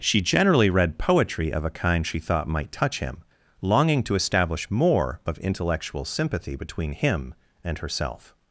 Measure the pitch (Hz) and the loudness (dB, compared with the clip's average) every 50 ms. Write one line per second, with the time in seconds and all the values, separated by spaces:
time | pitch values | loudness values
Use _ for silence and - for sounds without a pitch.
0 | - - - 107 87 - - - 196 202 175 127 107 98 90 92 87 82 76 - | -2 2 0 2 2 2 2 4 4 6 6 6 6 6 6 4 4 4 2 -2
1 | - - 180 170 113 - - - 80 78 - 76 76 80 - - - 87 85 82 | 0 2 4 4 2 0 -2 -4 -4 -2 -2 -2 -4 -4 -6 -2 0 2 2 2
2 | 80 - - 82 - - 87 80 76 - 80 78 - - - - 139 135 - - | 0 -2 -4 -6 -2 -2 -2 -2 0 -2 -2 -4 -4 -6 -2 -2 -2 -2 -2 -4
3 | - 65 - 82 - _ _ _ _ _ _ _ - 95 104 120 156 160 151 135 | -6 -8 -8 -12 -16 _ _ _ _ _ _ _ -2 2 2 4 4 4 2 0
4 | 110 - 101 95 - - - 92 90 80 80 80 - - 98 117 156 180 156 95 | 0 0 -2 -2 0 0 2 2 2 2 -2 -6 -4 -4 0 2 2 4 4 2
5 | 69 64 - - _ - 78 - - 95 95 - 90 85 82 78 - - - 73 | 0 0 -4 -6 _ -6 -6 -2 -2 -4 -2 0 0 -2 -2 -2 -4 -8 -8 -8
6 | 67 - - - 156 151 - 85 - - 69 67 - - - - 82 73 71 - | -6 -6 -4 -4 -2 -2 -2 -4 -6 -6 -8 -8 -10 -10 -6 -6 -4 -4 -4 -2
7 | - 143 104 76 65 64 - _ _ _ _ _ _ 87 80 - - 73 - - | 0 0 0 -2 -4 -8 -14 _ _ _ _ _ _ -6 -6 -6 -6 -8 -4 -4
8 | 73 64 58 - - - _ _ _ _ | -4 -6 -6 -10 -18 -20 _ _ _ _